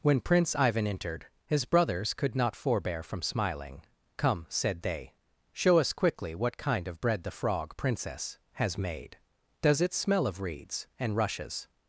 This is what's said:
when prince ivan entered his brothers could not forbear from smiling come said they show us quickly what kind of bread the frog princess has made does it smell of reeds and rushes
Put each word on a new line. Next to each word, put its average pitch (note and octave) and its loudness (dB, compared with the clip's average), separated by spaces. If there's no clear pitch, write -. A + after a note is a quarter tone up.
when C#3+ 4
prince F3 2
ivan A2+ 2
entered F2 -4
his D3 0
brothers A#2 2
could A#2+ -2
not B2 0
forbear F#2 0
from F2 -6
smiling C#2+ -4
come G2 0
said F#2 -2
they D2+ -6
show F3 4
us C#3+ 0
quickly F#2 -2
what A2+ -2
kind G2+ -2
of F2 -8
bread G#2+ 0
the F#2+ -4
frog F2+ -2
princess - -4
has G2+ -2
made E2+ -4
does D3 4
it F3+ 0
smell G3 0
of F#2 -4
reeds E2 -6
and A2 0
rushes G2 -2